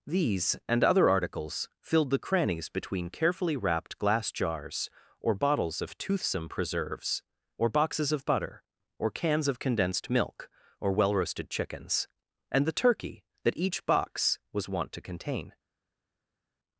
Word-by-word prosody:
These 130 - +2
and 120 0 +3
other 185 - +7
articles 90 -5 -1
filled 160 -4 +2
the 135 - +3
crannies 135 - 0
between 90 -2 -4
carefully 170 - +1
wrapped 85 -10 -1
glass 105 +2 +2
jars 80 -3 -3 0.3
or 115 - +1
bottles 120 - +1
of - - -6
toothsome 95 - -1
preserves, - - -2 0.3
or 115 +1 +2
boxes 150 +2 +2
of 145 -2 -1
butter, 135 - -1 0.3
or 110 - 0
cans 155 -3 +1
of 135 -4 0
condensed 100 -9 0
milk - - 0 0.3
or 100 - +1
well 100 +1 +3
roasted 95 -4 -1
chickens, - - -1 0.4
and 135 +2 +4
the 160 - +1
turkey 240 +8 +1 0.2
that - - +3
each 190 0 -1
box - - +2
was - - -3
wont - - -3
to - - -8
contain. 85 -2 -6
120 Hz, 145 wpm, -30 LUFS, 95-155 Hz, 0.4 s, other